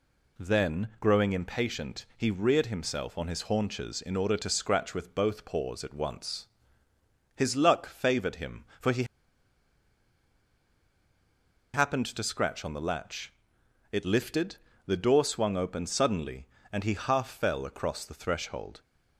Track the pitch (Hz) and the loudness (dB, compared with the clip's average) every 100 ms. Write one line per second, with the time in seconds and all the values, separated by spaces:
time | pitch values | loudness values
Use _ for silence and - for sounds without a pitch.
0 | _ _ _ - 87 107 92 80 107 - | _ _ _ -12 2 4 4 2 -4 0
1 | 107 104 101 95 90 - 120 - 71 - | 4 6 6 2 -2 -2 -2 -2 -8 -10
2 | - - 117 92 113 147 120 95 78 73 | -18 -2 -2 2 4 4 2 -4 -4 -6
3 | 64 - 85 82 - 107 104 - 58 - | -6 -4 -4 -4 0 0 0 -4 -8 -8
4 | - 95 101 101 98 - - 95 - 92 | -4 -2 2 0 0 -4 2 2 2 -8
5 | - - 107 107 - 82 64 60 65 69 | -4 0 0 0 -4 -4 -4 -6 -10 -4
6 | 73 58 - - - _ _ _ _ _ | -6 -4 -10 -10 -12 _ _ _ _ _
7 | _ _ _ - 135 127 165 143 - - | _ _ _ -2 0 6 6 6 0 0
8 | 131 127 92 82 71 57 - - 127 123 | 2 2 0 -4 -10 -10 -18 -2 0 0
9 | 120 _ _ _ _ _ _ _ _ _ | -2 _ _ _ _ _ _ _ _ _
10 | _ _ _ _ _ _ _ _ _ _ | _ _ _ _ _ _ _ _ _ _
11 | _ _ _ _ _ _ _ 143 143 139 | _ _ _ _ _ _ _ 0 2 2
12 | 120 - 110 - 92 - 80 76 82 80 | -2 -4 -6 0 -2 -2 -8 -4 -2 -4
13 | - - - _ _ _ _ _ _ 101 | -6 -14 -14 _ _ _ _ _ _ -4
14 | 90 110 - 156 185 - _ _ - 92 | 2 0 0 -2 -4 -8 _ _ -4 0
15 | 117 143 139 - 107 95 92 85 87 - | 6 6 4 0 0 0 -2 -4 -4 2
16 | 139 90 69 65 - _ - 104 107 101 | 2 2 -4 -10 -16 _ -8 -4 -2 -2
17 | - 135 123 - 104 69 67 - 85 - | 0 0 0 -2 -2 0 -6 -4 -4 -4
18 | - - - 85 - 64 50 - _ _ | -14 -8 -4 -2 -4 -10 -12 -16 _ _
19 | _ | _